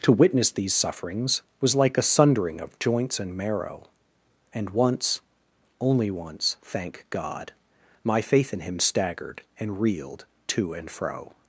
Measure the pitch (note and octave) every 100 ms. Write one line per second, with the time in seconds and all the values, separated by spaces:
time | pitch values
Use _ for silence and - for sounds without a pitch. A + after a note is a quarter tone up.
0 | - G#2+ B2 C3 A2 - F#2+ - F2 -
1 | F2 G2+ B2+ - _ _ C3 C#3 C3+ C3
2 | - - D3 A#2+ F2 E2 D2+ _ A#2+ A#2+
3 | C3 - F#2+ F#2 G2+ G#2 D#2+ D2 - _
4 | _ _ _ _ _ A#2 G2+ G2+ B2+ B2+
5 | - - _ _ _ _ _ _ C3 C3
6 | G#2+ F2+ E2 D2+ - - - G2+ F2 -
7 | - G2 D#2 - - _ _ _ _ _
8 | A2+ A2 - C#3 C3+ F#2+ F2 F2+ - -
9 | F#2 E2 C#2+ - - - A2 G2 A2+ F2
10 | C#2 - - _ - - F2+ E2 D#2+ -
11 | D#2 C2+ - _